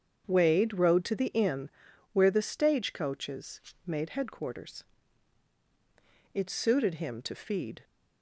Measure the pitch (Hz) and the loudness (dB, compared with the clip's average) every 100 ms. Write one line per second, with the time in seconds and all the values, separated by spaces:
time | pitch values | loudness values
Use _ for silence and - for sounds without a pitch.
0 | _ _ - 185 170 160 220 196 175 175 | _ _ 0 4 4 4 2 2 4 4
1 | - 208 254 226 202 139 135 _ - _ | 2 -2 0 0 0 -2 -8 _ -20 _
2 | _ 196 190 208 - - 302 285 - - | _ 4 4 4 -2 0 2 2 -2 -4
3 | 151 139 - 135 - - - _ 175 151 | -4 -4 -8 -10 -12 -18 -20 _ -6 -4
4 | 160 269 247 - 143 - - - _ _ | -4 -4 -6 -6 -8 -8 -14 -18 _ _
5 | _ _ _ _ _ _ _ _ _ _ | _ _ _ _ _ _ _ _ _ _
6 | _ _ _ 196 185 - 226 269 220 160 | _ _ _ -6 -6 -2 0 2 0 -2
7 | 156 117 - - - 202 117 113 _ _ | -6 -6 -10 -12 -6 -4 -4 -10 _ _
8 | _ _ | _ _